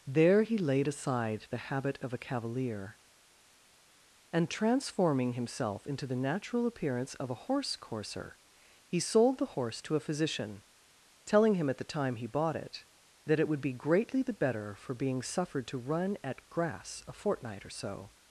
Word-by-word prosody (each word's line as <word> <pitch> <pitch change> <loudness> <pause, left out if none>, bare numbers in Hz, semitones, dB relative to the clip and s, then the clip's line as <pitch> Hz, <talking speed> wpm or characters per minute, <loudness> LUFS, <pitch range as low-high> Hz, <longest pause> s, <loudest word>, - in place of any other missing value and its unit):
There 165 +9 +8
he 225 +1 +1
laid 140 -5 +3
aside 120 -7 -1
the 125 -1 -6
habit 140 0 -2
of 130 -2 -6
a - - -2
cavalier, 115 -4 -5 1.3
and 165 0 +2
transforming 185 - +2
himself 115 -4 -4
into 140 0 -5
the 130 -1 -3
natural 200 - 0
appearance 140 - -3
of 135 -2 -5
a - - -9
horse 270 +1 +1
courser, - - -9 0.5
he 175 - 0
sold 235 +9 +6
the 280 - -3
horse 115 -4 -3
to 155 - -1
a - - +3
physician, 150 -10 -2 0.6
telling 210 0 +7
him 155 -5 +1
at 130 - 0
the - - -6
time 135 -6 -2
he 120 +1 -7
bought 155 +3 0
it, - - -9 0.4
that 155 +1 +4
it - - +4
would 155 -3 -1
be 145 - -1
greatly 175 - +3
the 250 -2 -3
better 110 - -1
for 135 - -8
being 130 0 -1
suffered 150 -2 -2
to 135 - -5
run 165 +10 -1
at 130 -2 -7
grass 170 -2 -4
a - - -10
fortnight - - -4
or - - -15
so. - - -8
145 Hz, 175 wpm, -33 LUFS, 125-180 Hz, 1.3 s, There